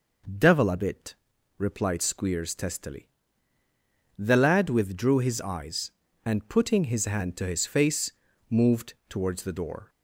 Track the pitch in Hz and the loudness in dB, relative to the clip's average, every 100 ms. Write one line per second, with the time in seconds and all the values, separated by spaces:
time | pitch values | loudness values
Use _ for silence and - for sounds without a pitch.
0 | _ _ - 101 160 160 104 90 95 - | _ _ -14 4 6 6 4 2 -4 -6
1 | - - _ _ _ _ 101 - 98 87 | -16 -20 _ _ _ _ -4 -2 -2 0
2 | - - 95 87 85 - 90 - - 67 | -4 -2 -2 -2 -4 -6 -8 -8 -12 -14
3 | _ _ _ _ _ _ _ _ _ _ | _ _ _ _ _ _ _ _ _ _
4 | _ - 104 123 139 185 180 117 98 95 | _ -8 2 4 6 4 2 0 0 0
5 | 123 135 127 113 98 87 71 - - _ | 2 2 0 -4 -6 -8 -8 -10 -10 _
6 | _ _ - 107 - 226 226 208 143 113 | _ _ -4 -4 0 -2 2 0 0 -2
7 | 104 104 92 - 92 85 - 143 147 - | -2 -2 -4 -4 -4 -4 -2 0 0 0
8 | - _ _ _ _ 113 120 117 - - | -8 _ _ _ _ 2 4 2 -4 -20
9 | _ 101 92 92 95 87 80 - 101 _ | _ -4 -4 -4 -6 -6 -8 -10 -16 _